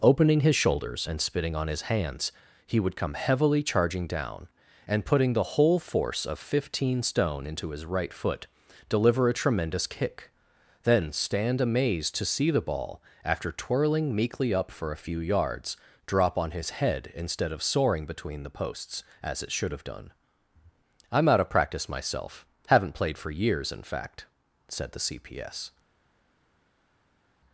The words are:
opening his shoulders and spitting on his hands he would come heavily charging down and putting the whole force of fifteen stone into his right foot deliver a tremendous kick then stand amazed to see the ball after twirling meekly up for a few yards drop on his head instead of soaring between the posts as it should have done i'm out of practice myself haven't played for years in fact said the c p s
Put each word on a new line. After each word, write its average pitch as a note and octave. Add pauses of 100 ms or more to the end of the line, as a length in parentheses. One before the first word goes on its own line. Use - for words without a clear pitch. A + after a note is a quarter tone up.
opening D3+
his D3
shoulders C#2+
and D#2+
spitting E2
on D#2
his D2+
hands F2 (340)
he A2+
would F#2
come D2
heavily D3
charging F2+
down C2 (400)
and G#2+
putting C3
the A2
whole D#3+
force D2
of D2+
fifteen B2+
stone D2+
into D#2
his D2
right F2
foot - (420)
deliver A#2+
a A#2+
tremendous F2+
kick - (540)
then G2
stand A#2
amazed A#2
to -
see -
the C#3+
ball C2+ (220)
after E2
twirling D3+
meekly A#2
up F#2
for D#2
a D2+
few E2
yards E2 (300)
drop F#2
on E2
his D#2+
head E2
instead E2
of D#2
soaring G2
between D2+
the C#2+
posts - (180)
as C#2+
it -
should -
have -
done G1+ (1000)
i'm C#3+
out A2+
of F2+
practice D2+
myself - (220)
haven't G2
played D#2+
for D#2+
years E2+
in G#1+
fact - (420)
said -
the -
c C2
p C2
s - (1800)